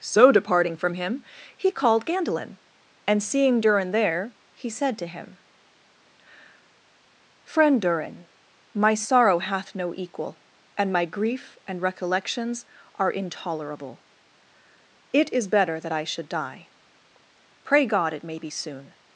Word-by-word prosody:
So 255 +5 +9
departing 175 -7 +3
from 175 +1 -1
him, 190 +10 -4 0.3
he 380 - +2
called 230 - +2
Gandalin, 355 +2 -3 0.5
and 210 0 +3
seeing 260 +2 +3
Durin 205 -4 +3
there, 210 0 0 0.2
he 250 - -10
said 245 +1 -2
to 175 - -6
him. 170 0 -14 2.1
Friend 300 -5 +4
Durin, 175 -2 -2 0.5
my 215 +1 +4
sorrow 220 -3 +5
hath 190 +2 -4
no 175 -2 -4
equal, 180 -2 -9 0.3
and 200 -2 0
my 175 -1 +2
grief 220 +9 -5
and 185 -2 -7
recollections 190 +6 -2 0.3
are 195 -2 +1
intolerable: 155 -8 -7 1.1
it 305 +2 +4
is 245 -5 0
better 185 -5 +2
that 165 0 -8
I 155 -1 -1
should 160 0 -5
die: - - -7 0.9
pray 290 0 +5
God 200 -8 +1
it 155 0 -9
may 160 -1 -9
be 160 - -10
soon 140 -3 -9
195 Hz, 130 wpm, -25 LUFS, 175-235 Hz, 2.1 s, So